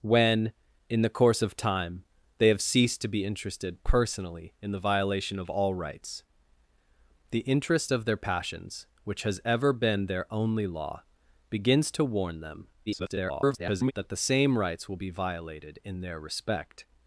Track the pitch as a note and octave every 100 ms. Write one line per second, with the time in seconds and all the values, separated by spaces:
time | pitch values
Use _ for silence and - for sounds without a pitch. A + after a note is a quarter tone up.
0 | G#2+ A#2 A2+ A2 A2 _ _ _ _ A#2
1 | A2+ - A#2+ A2+ G#2+ - A2+ F#2+ F2 F2+
2 | - _ _ _ A2 G2+ - B2+ A#2+ -
3 | A#2 G#2 G2 G2+ G2+ - F#2 F2 - B2
4 | A#2 - F2+ E2+ E2 _ G2+ G2 G2+ G2+
5 | G2 G2 - G2 F2+ G2+ G2 F#2 D#2 C#2+
6 | - - _ _ _ _ _ _ _ _
7 | _ _ _ A#2 C3+ C#3 - E3 - B2+
8 | A2+ G#2+ G2+ F2+ - E2+ F#2 - - _
9 | - G2+ A2 F#2 A#2 A#2 C#3+ B2+ A2+ G2+
10 | F#2+ F#2 - G#2+ A2 A2 G2+ D#2+ C#2+ -
11 | _ _ _ _ _ A2 G2+ C#3 D3+ -
12 | C#3+ G#2 F2+ E2 D#2+ D#2 - _ - G2+
13 | F2+ G#2+ F#2 C#2 C#3 C3 G2 F#2+ B2+ G#2
14 | - F#2+ - C3 C#3 A#2+ F#2 E2+ - F#2
15 | F#2+ F2 F#2 E2+ E2 D#2 D2+ D2+ G2+ F#2
16 | F2+ E2 D2+ - - G2 - - - _